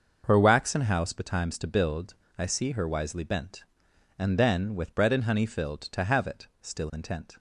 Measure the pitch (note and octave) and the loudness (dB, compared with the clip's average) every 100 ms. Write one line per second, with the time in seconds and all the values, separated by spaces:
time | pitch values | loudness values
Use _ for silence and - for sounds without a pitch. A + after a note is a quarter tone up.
0 | _ _ - G#2 G#2 A#2+ - D#3 A#2+ F2 | _ _ 4 6 8 6 2 -2 2 2
1 | E2 - - F2+ E2+ - E2 G2+ E2 D2+ | 0 -6 -4 -2 -2 -4 -2 2 2 -2
2 | F#2+ _ _ - F2+ - B2+ A#2+ E2 D#2 | -8 _ _ -8 -4 -2 -4 -2 -2 -2
3 | D2+ F2 D#2 F#2+ - - _ _ _ _ | -4 -6 -4 -4 -4 -16 _ _ _ _
4 | _ - G2 F#2 B2 F2+ G2+ G2 E2 - | _ -4 0 4 4 2 -2 -4 -4 2
5 | G#2+ C3 A#2 G#2+ A2 - D2 D2 - - | 2 2 0 0 0 -2 -4 -6 -8 -6
6 | F#2 C3+ F2+ - - _ - - D#2 D#2 | 0 0 -2 -10 -18 _ -14 -8 -6 -6
7 | - E2 - - | -8 -8 -10 -20